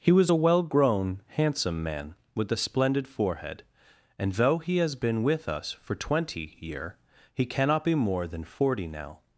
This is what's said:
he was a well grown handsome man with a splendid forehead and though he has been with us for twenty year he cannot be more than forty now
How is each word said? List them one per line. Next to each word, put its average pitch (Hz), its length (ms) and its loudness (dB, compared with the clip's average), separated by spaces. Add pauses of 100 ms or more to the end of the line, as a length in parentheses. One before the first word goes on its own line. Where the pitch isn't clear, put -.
he 170 80 6
was 180 200 6
a 175 60 4
well 165 280 4
grown 110 640 2
handsome 92 560 -2
man 76 320 -6 (180)
with 107 200 -2
a 110 40 -2
splendid 135 520 0
forehead 82 560 -4 (520)
and 98 140 -2
though 123 280 2
he 180 180 -2
has 160 180 0
been 113 300 -2
with 151 240 0
us 76 240 -6
for - 240 -8
twenty 147 640 -6
year 78 360 -10 (380)
he 131 100 0
cannot 147 380 0
be 165 120 0
more 95 300 0
than 82 200 -8
forty 123 420 -2
now 76 320 -12 (200)